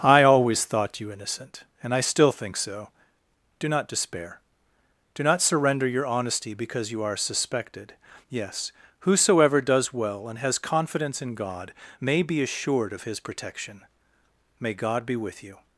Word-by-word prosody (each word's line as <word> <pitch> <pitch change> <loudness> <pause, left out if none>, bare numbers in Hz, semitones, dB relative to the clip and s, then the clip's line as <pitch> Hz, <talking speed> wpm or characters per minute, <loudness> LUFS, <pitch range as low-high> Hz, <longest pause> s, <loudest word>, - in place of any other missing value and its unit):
"I 140 +1 +10
always 125 -4 +6
thought 105 -3 -2
you 105 -2 -9
innocent, 100 0 -8 0.2
and 120 +1 -4
I 130 - +2
still 145 +2 +5
think 105 -7 -9
so. 105 +1 -5 0.7
Do 155 - -3
not 150 -2 0
despair. 85 -7 -5 0.7
Do 145 - -5
not 160 +4 +4
surrender 140 -5 +3
your 130 +3 -1
honesty 120 -2 -2
because 115 +1 -6
you 110 -1 -5
are 105 -1 -3
suspected. - - -3 0.4
Yes; - - -6 0.3
whosoever 185 -7 +6
does 130 -2 +2
well 105 -3 -5
and 115 0 -11
has 135 -2 +1
confidence 160 -3 -2
in 125 -4 -7
God, 95 -4 -9 0.3
may 140 +7 +2
be 165 -5 -1
assured 130 -4 -2
of - - -10
His - - -7
protection. 100 -2 -10 0.8
May 110 -3 -3
God 115 +4 -3
be 125 0 -3
with 110 - -8
you." 100 -1 -18
125 Hz, 160 wpm, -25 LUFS, 110-145 Hz, 0.8 s, I